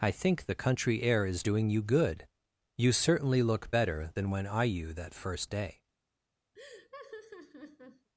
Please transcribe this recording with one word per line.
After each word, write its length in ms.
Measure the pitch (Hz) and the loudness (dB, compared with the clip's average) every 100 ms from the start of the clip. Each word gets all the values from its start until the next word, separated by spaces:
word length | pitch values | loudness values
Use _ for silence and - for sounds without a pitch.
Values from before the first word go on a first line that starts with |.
I 60 | 104 | 0
think 380 | - 190 175 - | 2 2 2 -2
the 80 | |
country 480 | 117 135 127 - 113 | -2 0 2 2 2
air 240 | 120 113 95 | 2 2 2
is 160 | 87 | 0
doing 300 | 110 104 110 | 0 2 2
you 120 | 107 | 0
good; 460 | 107 139 135 - - _ _ _ _ - | 2 2 2 -2 -12 _ _ _ _ 2
you 160 | 123 | 2
certainly 500 | 120 - 170 139 127 | 4 4 2 4 2
look 300 | 113 110 - | 2 0 0
better 420 | 117 107 78 82 | 0 2 -2 -4
than 180 | 98 98 | -2 -2
when 160 | 98 98 | -2 -2
I 160 | 107 | 0
you 280 | 120 90 80 | 0 0 -6
that 200 | 80 80 | -8 -10
first 380 | - 98 87 - | -8 -8 -6 -6
day. 320 | 101 98 - _ _ _ _ _ _ _ - 554 440 _ 554 - 440 427 381 294 269 208 - 254 - _ | -4 -6 -10 _ _ _ _ _ _ _ -20 -20 -20 _ -20 -16 -16 -16 -20 -18 -20 -20 -20 -20 -20 _